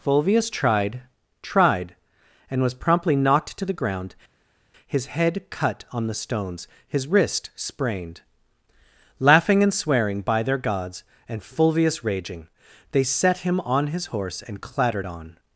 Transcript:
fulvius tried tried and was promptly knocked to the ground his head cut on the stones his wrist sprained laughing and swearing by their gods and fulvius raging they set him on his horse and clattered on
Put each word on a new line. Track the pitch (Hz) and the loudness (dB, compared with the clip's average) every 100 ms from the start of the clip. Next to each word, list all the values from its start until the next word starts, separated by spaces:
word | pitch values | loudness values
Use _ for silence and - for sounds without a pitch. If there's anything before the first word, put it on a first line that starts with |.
fulvius | 139 143 156 226 220 | 2 2 4 2 0
tried | - 127 107 101 123 - _ _ _ | 0 2 2 0 -6 -14 _ _ _
tried | - 196 175 95 90 - _ _ _ _ _ | -2 4 4 2 -6 -12 _ _ _ _ _
and | 131 | 0
was | 127 | 0
promptly | 123 - 170 175 | 0 0 2 2
knocked | 139 135 147 - - | 2 4 2 0 -8
to | |
the | 185 175 | -6 -2
ground | 117 95 92 - _ _ _ _ _ _ | -2 -2 -6 -12 _ _ _ _ _ _
his | _ 143 127 | _ -4 -2
head | 156 170 180 _ | 0 0 0 _
cut | - 135 101 - | -2 -2 -2 -8
on | 123 | -4
the | 113 | -4
stones | 107 - 117 95 87 - - _ | -4 -4 -2 -2 -6 -12 -20 _
his | 143 135 | -4 2
wrist | 196 139 - - | 2 2 -2 -10
sprained | - - - 127 98 85 82 _ _ _ _ _ _ _ _ _ _ | -12 -12 -4 -2 -2 -6 -12 _ _ _ _ _ _ _ _ _ _
laughing | 135 160 - 196 | 6 6 6 4
and | 202 | 4
swearing | - 151 131 104 101 | 0 0 2 2 -2
by | 98 113 | 0 0
their | 113 135 | 0 -2
gods | 127 98 90 92 _ _ - | -2 -4 -6 -12 _ _ -10
and | 110 | -10
fulvius | - - 160 160 160 156 | -8 2 2 4 0 0
raging | 113 98 92 87 80 _ _ - _ | -4 -4 -6 -12 -14 _ _ -20 _
they | 139 | 0
set | 131 - 185 180 | 0 0 0 0
him | 180 185 | 0 -2
on | 120 131 147 | 0 -2 0
his | 175 - | -4 -6
horse | 110 92 - | -6 -6 -8
and | - 101 | -10 -12
clattered | - - 123 104 | -8 -2 0 0
on | 95 85 82 82 _ | -6 -10 -14 -20 _